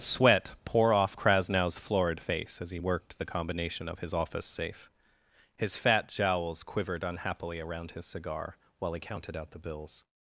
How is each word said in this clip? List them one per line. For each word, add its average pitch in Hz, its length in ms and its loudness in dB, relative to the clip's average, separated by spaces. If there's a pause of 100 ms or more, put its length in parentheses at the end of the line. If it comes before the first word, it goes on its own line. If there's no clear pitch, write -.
Sweat - 540 6 (100)
pour 113 280 6
off 98 220 4
Krasnow's 95 640 2
florid 87 440 0
face - 400 -6
as 87 100 -8
he 87 80 -8
worked 87 400 -2
the 82 80 -4
combination 85 640 -4
of 82 120 -10
his 82 120 -6
office 85 320 -2
safe. - 460 -10 (680)
His 104 180 -4
fat 110 320 4
jowls 90 560 -2
quivered 90 400 -4
unhappily 87 560 -6
around 82 340 -8
his 87 120 -12
cigar 80 520 -8 (200)
while 87 160 -4
he 87 80 -6
counted 101 340 -10
out 78 160 -10
the - 80 -16
bills. 78 460 -12 (200)